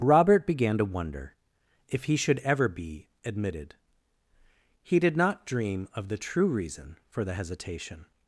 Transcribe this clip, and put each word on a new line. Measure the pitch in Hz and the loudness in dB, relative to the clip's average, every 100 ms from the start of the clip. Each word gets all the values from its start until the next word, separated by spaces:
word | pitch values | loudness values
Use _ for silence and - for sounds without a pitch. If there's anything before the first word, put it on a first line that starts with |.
Robert | 123 151 175 202 - | 8 6 8 6 4
began | 151 113 107 | 0 2 2
to | |
wonder | 104 92 80 69 67 _ _ _ _ _ _ | 0 0 -6 -8 -12 _ _ _ _ _ _
if | 131 | -6
he | - | -2
should | 151 - 135 | 0 2 0
ever | 135 139 120 | 0 0 0
be | 85 82 76 - _ | -2 -10 -12 -16 _
admitted. | 120 104 104 80 73 - _ _ _ _ _ _ _ _ _ _ | -8 -4 -4 -6 -12 -20 _ _ _ _ _ _ _ _ _ _
He | - 175 | 0 2
did | 170 | 2
not | 156 185 - | 2 0 0
dream | - 127 104 95 95 | -6 -4 -2 -4 -6
of | - 98 | -10 -6
the | 104 | -8
true | - 170 196 | -4 0 0
reason | 117 82 - 73 80 _ | 0 -4 -10 -16 -20 _
for | - | -6
the | 95 | -4
hesitation. | 92 85 90 - 85 - 80 80 _ | -4 -6 -8 -10 -10 -12 -16 -20 _